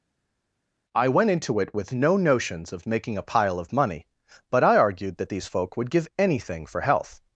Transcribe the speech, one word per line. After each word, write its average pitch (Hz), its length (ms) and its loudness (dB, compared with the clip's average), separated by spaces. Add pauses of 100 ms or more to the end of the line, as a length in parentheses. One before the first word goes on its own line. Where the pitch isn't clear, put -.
(920)
I 123 140 2
went 190 220 4
into 143 300 0
it 95 120 -2
with 101 200 -6
no 143 240 2
notions 120 560 0
of 90 140 -12
making 113 300 -2
a 92 60 -4
pile 98 380 0
of 85 120 -10
money, 113 340 -2 (440)
but 127 140 4
I 214 120 6
argued 98 420 0
that 95 120 -6
these 95 180 -6
folk 92 320 -4
would 123 140 -4
give 165 180 0 (100)
anything 110 480 -2
for - 160 -6
health. - 400 -2 (140)